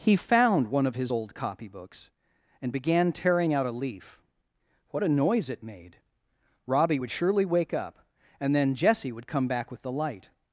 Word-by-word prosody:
He 215 -2 +6
found 200 - +4
one 140 -1 +2
of 130 - -4
his 130 0 -3
old 110 -4 -4
copybooks, - - -10 0.5
and 125 - -3
began 165 +7 +2
tearing 175 -2 +2
out 135 -2 +1
a 120 - -4
leaf. 120 -5 -8 0.7
What - - -3
a 190 - +1
noise 145 - +2
it 120 - -7
made! 90 -6 -16 0.7
Robbie 145 +3 +3
would 125 -3 -5
surely 195 +3 +2
wake 175 -2 0
up, - - -5 0.4
and 140 +1 +1
then 135 -2 +3
Jessie 135 - +2
would 115 +2 -13
come 135 -4 -1
back 125 -1 -3
with 125 - -14
the 130 - -6
light. 140 -8 -5
135 Hz, 180 wpm, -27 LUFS, 125-170 Hz, 0.7 s, He